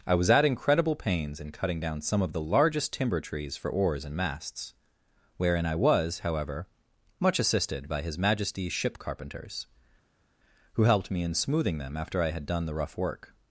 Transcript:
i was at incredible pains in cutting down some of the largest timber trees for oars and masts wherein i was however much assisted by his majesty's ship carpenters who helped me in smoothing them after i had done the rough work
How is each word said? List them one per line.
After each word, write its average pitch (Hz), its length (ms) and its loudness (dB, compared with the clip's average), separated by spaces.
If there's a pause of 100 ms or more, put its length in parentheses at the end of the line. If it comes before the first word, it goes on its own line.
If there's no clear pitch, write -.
i 92 100 4
was 90 140 4
at 135 160 8
incredible 147 500 2
pains 80 440 -2
in 76 120 -8
cutting 87 280 -2
down 78 220 -2
some 104 200 2
of 90 120 0
the 82 80 -2
largest 143 520 2
timber 101 280 0
trees 73 340 -6
for - 160 -4
oars 80 320 0
and 73 120 -8
masts - 580 -6 (640)
wherein 87 280 2
i 80 100 0
was 87 440 2
however 76 480 -4 (520)
much 180 200 2
assisted 73 480 -2
by 78 140 -2
his 78 160 -4
majesty's 98 560 0
ship - 240 -2
carpenters - 680 -10 (1080)
who 110 100 4
helped 107 260 4
me 90 120 0
in 85 120 0
smoothing 135 440 0
them 71 180 -6
after 80 260 -2
i 80 100 2
had 80 140 -6
done 85 200 0
the 78 80 -2
rough 76 240 -4
work - 360 -4 (160)